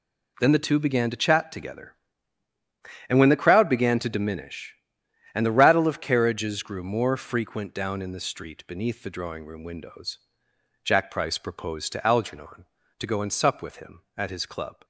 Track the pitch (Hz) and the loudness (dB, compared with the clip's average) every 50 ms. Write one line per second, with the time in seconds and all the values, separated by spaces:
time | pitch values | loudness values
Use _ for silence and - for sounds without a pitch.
0 | _ _ _ _ _ _ _ - 120 131 151 147 - - 147 147 151 143 131 123 | _ _ _ _ _ _ _ 0 2 4 4 4 2 2 0 2 2 0 0 0
1 | 120 117 113 - - - 156 160 - - - 87 78 67 69 71 - - _ _ | 0 0 -2 -2 2 2 2 2 2 -4 -14 -12 -12 -12 -14 -14 -18 -20 _ _
2 | _ _ _ _ _ _ _ _ _ _ _ _ _ _ _ _ _ - - - | _ _ _ _ _ _ _ _ _ _ _ _ _ _ _ _ _ -20 -20 -20
3 | - - 123 131 135 135 147 147 - 165 180 214 214 156 131 117 123 120 120 117 | -4 2 6 6 8 8 6 6 6 6 6 6 6 4 2 2 2 2 2 0
4 | - 120 107 104 104 104 98 78 67 73 - - - - - _ _ _ _ _ | -2 -4 -4 -2 -2 -2 -4 -6 -8 -12 -14 -14 -14 -16 -18 _ _ _ _ _
5 | _ _ _ _ _ _ _ 107 113 113 110 123 139 151 165 165 160 160 143 - | _ _ _ _ _ _ _ -2 0 2 6 8 8 8 8 6 2 0 -2 -4
6 | - - 131 120 117 117 113 107 110 107 104 98 - - 101 92 87 95 101 113 | -2 0 2 2 2 2 0 -2 -4 -6 -6 -6 -8 -10 -10 -8 -6 -4 -4 -2
7 | 120 127 131 127 - - - 120 110 - - 110 104 95 _ 98 95 98 98 98 | 0 -2 -2 -4 -6 -4 -4 -4 -4 -4 -6 -8 -8 -8 _ -6 -6 -4 -4 -6
8 | 95 92 92 92 - - - - - 80 78 - - - 87 87 107 120 110 _ | -6 -8 -8 -8 -10 -10 -10 -10 -14 -14 -14 -16 -14 -12 -8 -4 -4 -4 -6 _
9 | - 101 87 92 87 85 80 80 78 76 80 80 80 85 85 82 69 - - - | -10 -12 -8 -8 -8 -8 -8 -10 -12 -14 -14 -14 -12 -12 -12 -12 -14 -16 -18 -14
10 | 85 - - _ _ _ _ _ _ _ _ _ _ _ _ _ _ - 107 98 | -14 -14 -14 _ _ _ _ _ _ _ _ _ _ _ _ _ _ 2 2 2
11 | - - - 95 82 82 - - - 92 - - - 87 80 78 - - - - | 2 0 -6 -6 -4 -4 -6 -6 -8 -10 -10 -8 -8 -8 -8 -8 -8 -8 -8 -2
12 | - 110 120 120 104 - - 71 73 - - - 90 _ _ _ _ _ _ _ | 2 2 2 2 0 -4 -14 -16 -18 -18 -20 -20 -20 _ _ _ _ _ _ _
13 | - 104 113 101 104 101 - - - 143 - - - 76 - - 78 78 82 85 | -6 -4 -4 -4 -4 -4 -4 0 0 0 0 0 -12 -14 -12 -16 -20 -20 -20 -20
14 | _ _ _ - 101 90 95 87 - _ - - 78 - - _ - | _ _ _ -8 -8 -8 -6 -10 -10 _ -8 -10 -10 -10 -12 _ -20